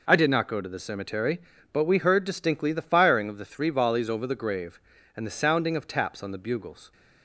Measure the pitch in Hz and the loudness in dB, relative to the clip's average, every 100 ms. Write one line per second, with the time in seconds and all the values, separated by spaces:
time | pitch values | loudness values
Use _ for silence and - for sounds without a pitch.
0 | - 165 151 131 110 107 92 90 - 101 | 4 4 6 2 0 -4 -6 -10 -8 -8
1 | 98 107 117 175 - - _ 143 156 190 | -6 -2 -2 -4 -10 -20 _ -2 2 2
2 | 175 196 190 180 165 151 151 160 - 170 | 4 2 0 -4 -4 -2 -2 -4 2 6
3 | 180 120 104 101 98 - 156 131 120 117 | 6 4 0 -8 -14 -4 -2 2 2 2
4 | 113 110 127 123 113 95 85 - _ - | 0 -4 -4 -4 -2 -4 -6 -14 _ -20
5 | _ - 110 - 151 165 165 160 - 147 | _ -10 -8 0 2 2 0 -4 -4 -2
6 | 101 - 101 98 104 120 85 - - _ | -2 -4 -10 -8 -4 -6 -6 -18 -20 _
7 | _ _ | _ _